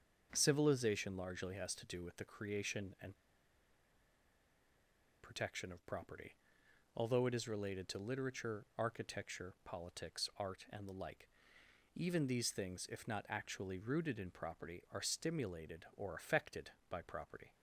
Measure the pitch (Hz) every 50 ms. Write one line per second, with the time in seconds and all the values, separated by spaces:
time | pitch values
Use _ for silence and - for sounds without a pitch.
0 | _ _ _ _ _ _ - - - 156 143 147 151 151 139 123 123 110 104 -
1 | - 101 95 92 90 92 92 87 95 90 95 101 92 - - - - - - 87
2 | 87 87 - - 101 - - - 110 101 104 101 98 - - 104 101 95 104 -
3 | - 101 - _ _ _ _ _ _ _ _ _ _ _ - _ _ _ _ _
4 | _ _ _ _ _ _ _ _ _ _ _ _ _ _ _ _ _ _ _ _
5 | _ _ _ _ - - - - 110 - - - - 92 87 85 _ - 104 87
6 | - - - - - - - _ _ - - - _ - - - - _ _ -
7 | 117 113 127 123 127 127 120 117 - 117 110 104 101 98 98 95 92 - - 98
8 | 98 113 131 135 131 131 127 - - 117 107 101 - _ _ - 113 117 - -
9 | 104 - - 101 98 - - - 92 92 - _ - - - 87 85 87 - -
10 | 87 82 _ - - - - - 104 95 95 - - - - 104 101 98 95 95
11 | 90 78 - - - _ - - - - - - - - - - - _ _ -
12 | 160 180 175 170 143 127 127 120 113 - - - 98 92 90 90 - - 117 -
13 | - - 110 101 - - 107 104 - - - - 101 95 95 92 101 113 139 165
14 | 165 160 117 107 95 90 - - - 82 80 _ - 80 85 87 - - - 101
15 | - - - - - 165 170 160 123 95 87 82 80 76 82 85 - - - -
16 | 101 95 82 80 - - 156 151 - - - - 73 - - _ _ _ 95 87
17 | - - - 80 73 _ - - - - _ _